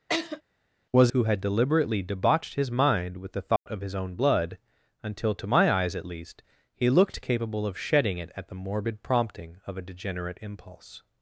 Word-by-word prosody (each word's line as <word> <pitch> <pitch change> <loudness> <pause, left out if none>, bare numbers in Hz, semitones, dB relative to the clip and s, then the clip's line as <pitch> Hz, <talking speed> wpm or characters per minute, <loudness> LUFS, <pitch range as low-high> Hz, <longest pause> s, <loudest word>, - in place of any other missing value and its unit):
Was 125 -1 +7
who 120 0 +2
had 110 -3 +1
deliberately 115 +3 +2
debauched 100 - +1
his 140 -2 0
mind 120 -9 +2
with 95 +1 -11
the - - -4
thought - - -1
of 105 - -5
his 100 -1 -7
own 95 -1 -5
blood, 120 -8 +1 0.4
until 105 0 -2
to - - -9
my - - +5
eyes 90 -2 0
at - - -6
least 85 -1 -11 0.3
he 125 - +2
looked 185 +9 +4
capable 115 -4 -2
of 100 -3 -5
shedding 110 - +2
it 85 0 -8
at 95 -1 -9
the - - -13
morbid 105 +3 -5
prompting 105 -8 -2
of 95 -1 -8
a - - -6
degenerate 90 -1 -7
impulse? 105 -3 -14
100 Hz, 180 wpm, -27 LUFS, 95-120 Hz, 0.4 s, Was